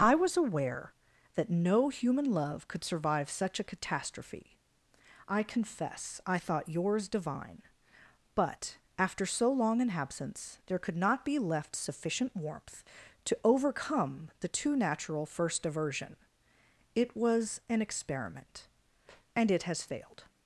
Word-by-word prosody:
I 225 +6 +10
was 365 +2 +4
aware 155 - +1 0.4
that - - 0
no 185 +10 +5
human 265 +1 +2
love 155 - 0
could - - -7
survive 150 -4 0
such 190 +2 -1
a - - 0
catastrophe. - - -6 0.7
I 200 +2 +2
confess 215 0 -4
I 185 -1 +2
thought 165 -3 -2
yours 200 +5 +1
divine; 170 -11 -4 0.7
but, - - 0 0.2
after 190 +1 +2
so 240 +6 +4
long 230 -2 +4
an 245 - +3
absence, 140 -8 -6
there 185 0 0
could 175 - -5
not 200 - +3
be 290 +1 +2
left 160 - -1
sufficient 170 - -2
warmth 155 -6 -8 0.4
to 455 - +2
overcome 250 - +3
the 180 - -3
too 290 +11 +1
natural 155 - 0
first 170 +2 0
aversion. 155 -3 -2 0.8
It 240 +1 +2
was 230 -1 +2
an 225 -2 +3
experiment, 215 - -5 0.7
and 230 -3 +5
it 175 -2 +4
has 165 -2 -2
failed. - - -10
195 Hz, 135 wpm, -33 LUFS, 160-240 Hz, 0.8 s, I